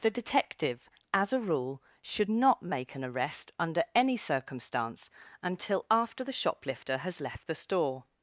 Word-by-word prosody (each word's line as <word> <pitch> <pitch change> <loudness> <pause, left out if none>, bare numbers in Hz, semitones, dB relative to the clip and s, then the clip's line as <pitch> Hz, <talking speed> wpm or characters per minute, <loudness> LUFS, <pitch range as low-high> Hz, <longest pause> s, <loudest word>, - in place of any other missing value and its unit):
The 225 - +5
detective, 220 - 0 0.2
as 195 0 +4
a 260 - +3
rule, 135 - -1 0.2
should 210 0 0
not 250 +4 +5
make 140 -9 -4
an 135 - -6
arrest 130 +3 -2
under 165 0 +2
any 250 +1 +6
circumstance 125 - -2 0.3
until 185 +2 0
after 230 +2 +3
the 270 - -5
shoplifter 135 - -1
has 175 -1 -5
left 135 +2 -7
the 160 - 0
store. 135 -10 0
175 Hz, 155 wpm, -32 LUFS, -, 0.3 s, any